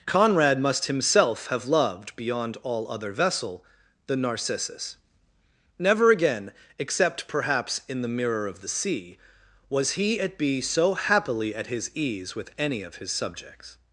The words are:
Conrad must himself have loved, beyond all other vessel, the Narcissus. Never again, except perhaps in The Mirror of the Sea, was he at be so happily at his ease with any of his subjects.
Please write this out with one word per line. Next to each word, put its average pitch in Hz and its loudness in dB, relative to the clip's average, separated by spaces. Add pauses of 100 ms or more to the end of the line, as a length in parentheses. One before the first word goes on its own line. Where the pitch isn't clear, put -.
Conrad 170 6
must 135 0
himself 139 2
have 117 -4
loved, 123 0
beyond 117 -4
all 117 -4
other 107 -6
vessel, 113 -2 (440)
the 135 0
Narcissus. - -4 (800)
Never 214 6
again, 113 2 (260)
except 165 0
perhaps 139 -2
in 127 -4
The 120 -2
Mirror 117 0
of 92 -8
the 101 -8
Sea, 95 -4 (520)
was 135 0
he 202 0
at 190 -4
be 139 0
so 175 2
happily 117 0
at 110 -6
his 117 -6
ease 110 -4
with 104 -8
any 139 -4
of 87 -14
his 98 -8
subjects. - -8 (140)